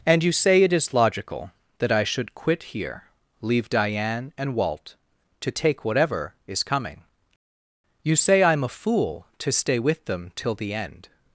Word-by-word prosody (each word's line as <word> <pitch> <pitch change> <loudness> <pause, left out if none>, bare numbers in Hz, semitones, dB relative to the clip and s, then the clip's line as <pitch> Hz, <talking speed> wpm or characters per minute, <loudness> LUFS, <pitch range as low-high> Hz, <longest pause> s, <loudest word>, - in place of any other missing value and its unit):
"And 165 0 +5
you 175 - +3
say 190 +2 +6
it 185 -2 +4
is 160 -5 +1
logical 115 -4 0 0.3
that 120 -1 -1
I 110 -1 +4
should 125 +4 -3
quit 165 +1 -1
here, - - -8 0.4
leave 115 0 -1
Diane 110 +6 -1
and 135 -1 -5
Walt 75 -9 -3 0.5
to - - -3
take 155 -6 -1
whatever 110 - 0
is - - -1
coming; - - -4 1.0
you 160 +1 +1
say 195 +5 +6
I'm 160 -6 +5
a 125 - -5
fool 220 -1 -2
to 140 - -2
stay 130 -1 +2
with 155 +6 -1
them 90 -1 -6
till 115 - -3
the 105 -1 -7
end. 110 -3 -8
130 Hz, 170 wpm, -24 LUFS, 110-160 Hz, 1.0 s, say